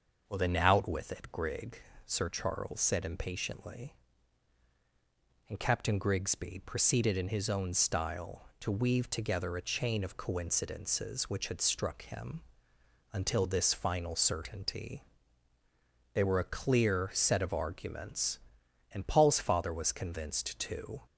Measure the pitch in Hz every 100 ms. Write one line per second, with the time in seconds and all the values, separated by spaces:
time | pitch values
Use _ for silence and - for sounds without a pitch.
0 | _ _ _ 95 90 87 90 101 98 76
1 | - - - - 80 - 117 - - -
2 | - - 87 - 95 - - - - 90
3 | 87 - - 90 - - - 104 135 -
4 | _ _ _ _ _ _ _ _ _ _
5 | _ _ _ _ _ 101 - 117 - 101
6 | 101 95 95 - 90 - - - - 127
7 | 110 95 92 107 98 101 92 87 - 82
8 | 80 85 85 - - _ - 101 123 123
9 | 123 - 107 92 90 87 - - 120 110
10 | 92 - - 87 87 - - 85 92 -
11 | - 127 - 98 - - - - 90 -
12 | - - 120 160 - - _ _ _ _
13 | _ 101 95 110 92 90 - - 95 87
14 | 85 82 - 80 - 98 95 - - -
15 | - _ _ _ _ _ _ _ _ _
16 | _ 110 98 92 90 - - 123 110 92
17 | 95 - - 98 92 80 80 - - 76
18 | - 135 - - - - _ _ _ 101
19 | - 156 151 - - 90 85 82 80 -
20 | 90 80 78 - - - - 80 - 110
21 | -